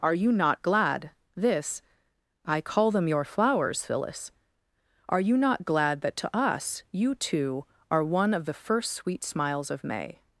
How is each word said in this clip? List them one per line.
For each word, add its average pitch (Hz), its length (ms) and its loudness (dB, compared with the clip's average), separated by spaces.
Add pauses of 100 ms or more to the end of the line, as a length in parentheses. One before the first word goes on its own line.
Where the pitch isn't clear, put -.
Are 165 140 2
you 202 160 2
not 180 300 2
glad 156 500 0 (240)
this 180 460 -2 (640)
I 156 160 0
call 214 300 2
them 202 180 2
your 151 160 2
flowers, 208 640 0
Phyllis'? - 460 -6 (760)
Are 185 140 2
you 220 160 2
not 262 280 2
glad 147 360 2
that - 160 -2
to - 180 -6
us, - 560 -2
you, 233 220 0
too, 139 520 -2 (260)
are 160 120 4
one 185 300 2
of' 165 120 -2
the 151 80 -4
first - 400 -4
sweet - 300 -6
smiles 143 460 -2
of 143 140 -6
May? 104 380 -8 (180)